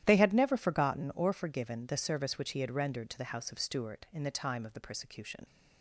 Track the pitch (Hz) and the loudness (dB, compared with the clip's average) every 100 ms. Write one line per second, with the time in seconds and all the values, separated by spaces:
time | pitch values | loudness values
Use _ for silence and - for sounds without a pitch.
0 | - 208 208 214 269 262 185 156 143 127 | 8 8 8 8 4 4 2 2 2 0
1 | 139 - 180 185 170 135 117 117 123 143 | -6 0 0 0 -4 -4 -4 -6 -4 -4
2 | - 151 139 - 139 139 127 131 143 127 | -2 -2 -2 -4 -4 -4 -2 -2 -2 -4
3 | 113 - 123 117 - 110 - 139 113 104 | -8 -8 -6 -6 -8 -8 -4 -4 -4 -8
4 | - 165 143 - 139 123 110 113 - 104 | -12 -6 -6 -4 -4 -4 -8 -12 -10 -12
5 | - - 107 - - _ _ _ | -10 -14 -12 -14 -16 _ _ _